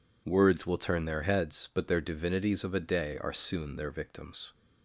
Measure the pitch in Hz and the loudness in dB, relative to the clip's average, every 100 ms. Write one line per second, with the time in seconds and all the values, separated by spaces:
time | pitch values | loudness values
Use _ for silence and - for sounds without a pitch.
0 | _ _ - 92 98 85 - 87 - 87 | _ _ 2 6 8 6 0 -2 0 0
1 | 80 78 78 98 78 - - - - 87 | 0 -2 2 2 0 -4 -4 -4 2 0
2 | 82 78 85 95 104 98 95 92 80 90 | 0 -4 -2 0 0 0 0 -2 0 -2
3 | 76 71 73 - - 92 76 71 76 73 | -2 -4 -4 -2 -2 -2 -4 -6 -6 -6
4 | 73 - 73 - - _ _ _ | -10 -10 -12 -10 -10 _ _ _